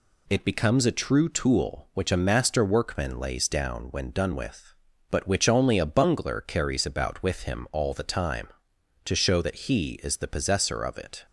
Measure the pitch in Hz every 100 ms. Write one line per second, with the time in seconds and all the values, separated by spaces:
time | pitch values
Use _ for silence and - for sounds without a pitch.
0 | _ _ - 98 - - 110 127 120 -
1 | - 139 160 - 131 110 71 - - -
2 | 92 90 92 113 - 131 101 110 - -
3 | 67 62 65 62 - 76 67 58 62 67
4 | 64 92 95 69 57 - - _ _ _
5 | _ 90 - 95 - 120 131 104 78 135
6 | 135 151 - 57 - 87 71 65 - 71
7 | 65 - 92 - - 60 60 78 71 67
8 | - - 85 58 - - _ _ _ _
9 | - 92 - 87 76 - - 127 69 60
10 | 71 - - 76 - 98 - 57 62 -
11 | - - -